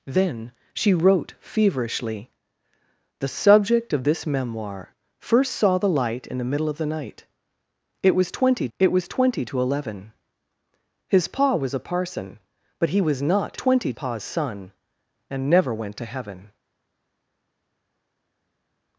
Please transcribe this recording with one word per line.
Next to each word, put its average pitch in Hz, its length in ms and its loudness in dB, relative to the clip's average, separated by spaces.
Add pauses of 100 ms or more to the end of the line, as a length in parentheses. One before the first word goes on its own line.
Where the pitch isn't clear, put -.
Then 131 460 -2 (220)
she - 200 2
wrote 180 480 4
feverishly, 120 880 -2 (880)
"The 135 80 -2
subject 214 640 4
of 131 140 -2
this 147 200 0
memoir 113 720 -4 (240)
first 254 340 2
saw 185 240 2
the 196 120 0
light 127 380 0
in 127 100 -6
the 123 80 -2
middle 147 240 -2
of 147 80 -6
the 160 80 -2
night. 151 400 -6 (760)
It 190 140 4
was 185 160 0
twenty 254 460 0
it 185 140 4
was 180 160 0
twenty 254 380 0
to 127 160 -4
eleven. 123 500 -4 (960)
His 185 220 2
pa 269 260 0
was 135 180 -2
a 135 60 -2
parson, 170 600 -6 (420)
but 160 80 0
he 190 120 2
was 143 220 0
not 175 340 0
twenty 254 380 0
pa's 117 320 -6
son, 104 500 -6 (560)
and 135 200 -4
never 156 240 2
went 107 240 -6
to 120 80 -8
heaven." 104 460 -10 (2500)